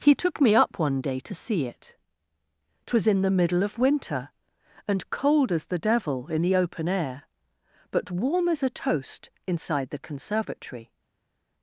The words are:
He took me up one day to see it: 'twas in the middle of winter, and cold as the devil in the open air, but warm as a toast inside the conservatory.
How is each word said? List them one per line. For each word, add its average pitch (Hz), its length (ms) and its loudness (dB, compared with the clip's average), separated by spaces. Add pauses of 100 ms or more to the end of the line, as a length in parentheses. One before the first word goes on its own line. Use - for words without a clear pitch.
He 294 140 8
took - 260 -2
me 220 140 6
up - 240 4
one 139 200 2
day 131 200 -2
to - 160 -8
see 165 320 -2
it: - 280 -14 (920)
'twas 208 180 0
in 196 160 4
the 190 160 2
middle 175 240 2
of 202 160 -4
winter, 233 560 0 (540)
and 196 240 -2
cold 285 400 2
as 165 160 -2
the 185 100 -4
devil 160 480 0
in 160 160 -2
the 180 160 2
open 175 320 -2
air, 147 360 -4 (680)
but - 180 -2
warm 285 380 0
as 330 160 0
a 262 60 0
toast - 600 -4 (160)
inside 156 440 -2
the 147 100 -6
conservatory. - 920 -8 (680)